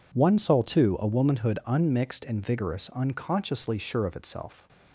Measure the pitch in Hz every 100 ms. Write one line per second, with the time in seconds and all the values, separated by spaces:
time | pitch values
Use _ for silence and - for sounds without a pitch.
0 | _ 123 160 208 - 139 - 165 113 92
1 | 107 117 139 135 113 101 - 135 165 120
2 | 131 - - 110 101 120 95 87 - 127
3 | 131 127 - 190 - 139 - 107 - 120
4 | 98 - - - - - _ - -